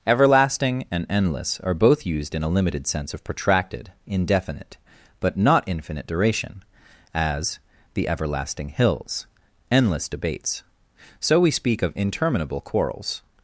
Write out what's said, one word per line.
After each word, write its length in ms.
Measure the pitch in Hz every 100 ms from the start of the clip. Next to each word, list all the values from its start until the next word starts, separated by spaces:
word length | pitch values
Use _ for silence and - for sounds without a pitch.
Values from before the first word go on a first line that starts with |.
| -
Everlasting 760 | 120 139 135 135 - 131 127 -
and 160 | 87 -
endless 500 | 101 92 73 - -
are 160 | 92
both 300 | 82 110 147
used 280 | 90 76 73
in 80 | 80
a 80 | 80
limited 380 | 92 90 73 69
sense 280 | 76 71
of 100 | -
protracted, 680 | - - - 95 90 62 - _ -
indefinite, 720 | 95 90 95 - 71 - - _ - _ _
but 180 | 92 92
not 260 | 113 156 -
infinite 400 | 85 - 76 -
duration; 560 | 82 110 107 - 98 _ _ _ _ _
as, 460 | 82 78 73 - - _ _ _ -
the 120 | 82
everlasting 640 | 82 78 71 67 - 71
hills; 580 | 73 120 76 - - - _ _ _ _
endless 380 | 131 117 76 -
debates; 560 | 76 82 - - - _ _ _ _ - _
so 200 | - 160
we 120 | 175
speak 300 | - 127 113
of 100 | 87 -
interminable 680 | 101 - 165 113 71 71
quarrels. 600 | - 107 73 - - - _ _